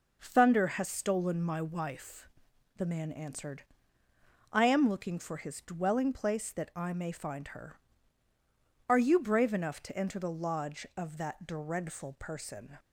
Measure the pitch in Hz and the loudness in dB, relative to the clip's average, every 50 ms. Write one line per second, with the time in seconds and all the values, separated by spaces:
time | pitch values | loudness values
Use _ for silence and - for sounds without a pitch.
0 | _ _ _ _ - - - 254 247 247 240 220 190 170 - - 190 - - - | _ _ _ _ -20 4 6 8 8 10 8 6 4 2 0 -2 -4 -4 -4 -2
1 | - 208 190 185 180 180 175 170 170 170 160 160 160 160 165 175 160 147 131 - | 0 2 2 2 2 0 0 0 -2 -2 -2 -2 -4 -4 -4 -4 -4 -6 -6 -10
2 | - - - - - - _ - _ _ _ _ _ _ _ - 185 170 170 160 | -14 -18 -18 -20 -20 -20 _ -20 _ _ _ _ _ _ _ -4 -4 -2 -2 -4
3 | 156 156 - - 156 147 151 - - 151 139 143 - _ _ _ _ _ _ _ | -4 -6 -6 -8 -10 -10 -10 -10 -10 -10 -12 -12 -16 _ _ _ _ _ _ _
4 | _ _ _ _ _ _ _ _ _ _ - 214 233 240 262 302 294 226 196 - | _ _ _ _ _ _ _ _ _ _ 4 6 6 6 6 6 6 4 2 0
5 | - 196 175 170 - - 165 151 - 151 139 - _ - 180 165 180 190 214 247 | -4 -6 -6 -6 -6 -8 -10 -8 -8 -10 -10 -10 _ -12 -6 0 2 2 2 2
6 | 262 269 254 - - 208 214 226 - - - 175 156 - _ 175 175 175 175 180 | 2 0 -2 0 0 0 0 0 -4 -6 -6 -6 -8 -6 _ -6 -4 -4 -4 -4
7 | 175 170 170 - - 156 139 143 143 - - 117 120 151 - _ _ _ _ _ | -4 -6 -6 -6 -8 -8 -6 -8 -10 -12 -14 -14 -14 -16 -18 _ _ _ _ _
8 | _ _ _ _ _ _ _ _ _ _ _ _ _ _ _ _ _ - 247 247 | _ _ _ _ _ _ _ _ _ _ _ _ _ _ _ _ _ 4 6 6
9 | 240 262 330 370 269 208 214 226 247 240 214 190 170 156 143 - - - - - | 8 6 4 4 4 4 4 4 4 4 2 0 -2 -2 -6 -8 -12 -10 -4 -4
10 | 196 190 - 196 180 175 165 160 170 165 165 156 147 147 147 - - - _ - | -4 -4 -4 -4 -4 -4 -4 -2 -2 -2 -2 -2 -4 -6 -8 -10 -14 -10 _ -8
11 | 175 156 151 156 165 151 - - 175 156 170 156 151 151 165 180 175 160 - - | -8 -8 -6 -6 -6 -6 -6 -8 -10 -8 -8 -8 -4 -4 -4 -4 -4 -4 -10 -10
12 | - 139 139 _ - - 160 143 - - - 104 117 135 143 - _ _ | -12 -12 -12 _ -10 -10 -8 -8 -10 -12 -12 -12 -14 -16 -20 -20 _ _